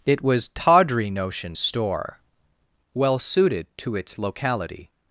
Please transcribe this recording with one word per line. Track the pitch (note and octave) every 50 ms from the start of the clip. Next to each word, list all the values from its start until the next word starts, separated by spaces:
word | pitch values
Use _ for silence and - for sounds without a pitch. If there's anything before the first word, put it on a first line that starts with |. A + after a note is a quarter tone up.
| _
It | C#3+ C#3+ C#3 -
was | C3+ B2+ A#2+ -
tawdry | - _ - - E3 E3+ F3+ F#3+ D3+ B2 A#2+ G#2+ G2+
notion | F#2+ F#2+ F#2+ F#2+ F#2 - - F2 E2
store, | - - - - A#2+ A2 G2+ F2+ D#2 - - - _ _ _ _ _ _ _ _ _ _ _ _ _ _ _ _
well | B2+ C3+ C3+ C3
suited | B2+ - - - F#3 G3 F3+ A#2+ F2 D#2 _ _ -
to | - A#2+ G#2+
its | G2 F2+ - - -
locality. | G#2 G2 - - C#3 C3 B2 G#2+ E2+ D2+ D#2 E2 F2 _ _ _ _ _